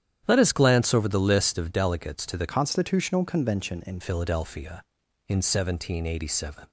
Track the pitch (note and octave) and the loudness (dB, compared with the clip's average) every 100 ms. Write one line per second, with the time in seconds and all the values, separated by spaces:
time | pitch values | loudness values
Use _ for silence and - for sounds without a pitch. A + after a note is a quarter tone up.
0 | _ _ - B3 G#3 - C3+ B2 A#2 A#2+ | _ _ 2 4 4 6 6 6 4 2
1 | G#2 G2 F#2+ G2+ - - E2 G2 F#2+ E2+ | 2 2 4 4 2 -2 -4 0 0 -2
2 | D#2 D2+ - F2 E2+ B2+ C#3+ - F3 F#3+ | -6 -10 -8 -6 -2 -2 0 -2 0 -2
3 | - F#3 F3+ F3 A#2+ G2+ - F2 F2+ F2+ | 0 -4 -2 -2 0 -2 -4 -8 -8 -10
4 | - F2 F2 E2 D#2 - D2 E2+ _ _ | -4 -4 -2 -2 -4 -10 -12 -16 _ _
5 | _ _ - G2 - G2+ F#2 F2 - E2+ | _ _ -4 -2 0 -2 -2 -4 -4 -4
6 | E2 E2 D#2 - D2+ - - | -4 -4 -4 -6 -6 -12 -20